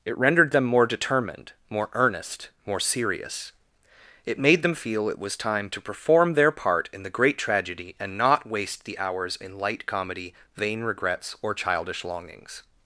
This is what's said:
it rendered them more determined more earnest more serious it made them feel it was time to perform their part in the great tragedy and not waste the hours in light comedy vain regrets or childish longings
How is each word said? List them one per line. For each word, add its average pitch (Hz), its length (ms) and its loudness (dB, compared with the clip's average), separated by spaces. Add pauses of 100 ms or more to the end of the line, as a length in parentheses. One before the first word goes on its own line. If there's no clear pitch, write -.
it 85 140 -6
rendered 151 340 6
them 139 120 4
more 120 240 6
determined 117 640 -4 (160)
more 107 240 -2
earnest 113 560 0 (160)
more 98 140 -2
serious - 720 -4 (760)
it 117 140 -4
made 156 240 4
them 170 120 0
feel 107 340 -2
it - 100 -6
was 101 180 -8
time 104 320 -2
to - 120 -10
perform 165 520 4
their 151 180 6
part 87 400 0
in 98 120 -14
the 98 60 -8
great 123 280 2
tragedy 90 640 -2
and 98 180 -8
not 131 300 2
waste 104 380 -6
the - 120 -10
hours 92 380 -4
in 95 240 -14
light 101 260 -2
comedy 92 480 -4 (220)
vain 107 260 -2
regrets 95 600 -4
or 107 120 -2
childish 90 500 -2
longings 87 600 -12 (220)